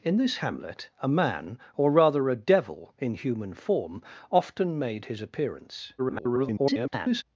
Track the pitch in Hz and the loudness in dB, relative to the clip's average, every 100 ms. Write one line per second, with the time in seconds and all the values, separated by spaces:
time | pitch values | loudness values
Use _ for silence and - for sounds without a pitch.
0 | 170 208 262 - 135 65 82 - - _ | 0 2 0 0 -4 -4 -10 -12 -16 _
1 | 135 156 151 80 80 120 - - 143 151 | 0 2 2 -2 -8 -14 -12 0 4 6
2 | 156 143 135 123 104 190 113 78 82 _ | 6 4 0 0 4 4 4 -14 -16 _
3 | 123 101 135 113 98 87 - 180 85 87 | -6 -4 -2 -4 -6 -8 0 0 -2 -12
4 | - - - 180 - - 180 156 127 107 | -14 -20 0 0 0 -2 -2 0 -4 -6
5 | - 107 107 - 135 71 - - - - | -8 -10 -8 -4 -4 -4 -14 -16 -16 -4
6 | 127 - 120 120 135 107 139 277 127 110 | -4 -2 0 0 0 2 2 2 -2 -2
7 | 92 240 - | 0 -2 -4